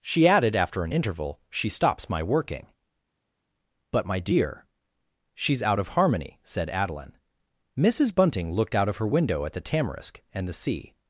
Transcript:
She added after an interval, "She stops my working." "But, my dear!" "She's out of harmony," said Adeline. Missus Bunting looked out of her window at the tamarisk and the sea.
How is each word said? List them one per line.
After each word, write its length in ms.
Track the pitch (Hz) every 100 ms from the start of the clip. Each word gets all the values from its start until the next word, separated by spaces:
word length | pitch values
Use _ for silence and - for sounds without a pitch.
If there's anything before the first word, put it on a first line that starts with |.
She 260 | - 170 165
added 280 | 196 117
after 280 | 101 87 95
an 100 | 85
interval, 500 | 147 107 82 73 - _
"She 180 | - -
stops 420 | - 151 - -
my 140 | 85
working." 440 | 82 151 151 69 - _ _ _ _ _ _ _ _ _ _ _ _
"But, 160 | 120 92
my 100 | 92
dear!" 480 | 90 165 78 - _ _ _ _ _ _ _ -
"She's 260 | - 135
out 160 | 107 101
of 120 | 98
harmony," 500 | - 185 95 69 _
said 240 | - - 80
Adeline. 480 | 92 98 73 69 _ _ _ _ _ _ -
Missus 340 | 190 240 269
Bunting 420 | 185 185 - 82
looked 220 | 90 107
out 140 | 104 101
of 100 | 101
her 100 | 107
window 380 | 147 139 78 73
at 80 |
the 80 | 90
tamarisk 580 | - 156 117 - - - _
and 160 | - 92
the 80 | 87
sea. 380 | - 82 - _